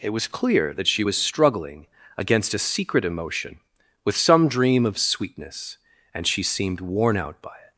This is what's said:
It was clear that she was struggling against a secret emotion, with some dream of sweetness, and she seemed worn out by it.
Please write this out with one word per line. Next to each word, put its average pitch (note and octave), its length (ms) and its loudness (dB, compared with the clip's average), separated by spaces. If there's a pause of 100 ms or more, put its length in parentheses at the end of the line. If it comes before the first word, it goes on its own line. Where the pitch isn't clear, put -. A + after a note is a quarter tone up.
It G2+ 80 -4
was A2 180 -4
clear F2+ 460 0
that F2 140 -2
she - 160 0
was G2+ 200 0
struggling E2+ 680 0 (300)
against G#2+ 380 0
a G2+ 40 -2
secret - 460 0
emotion, E2+ 540 -6 (460)
with G#2 120 0
some E3 300 6
dream B2+ 400 4
of G2 100 -2
sweetness, - 800 -8 (380)
and E2+ 100 -6
she - 180 -2
seemed F#2 380 -2
worn G2+ 360 2
out D2+ 260 -6
by - 80 -14
it. - 140 -20 (120)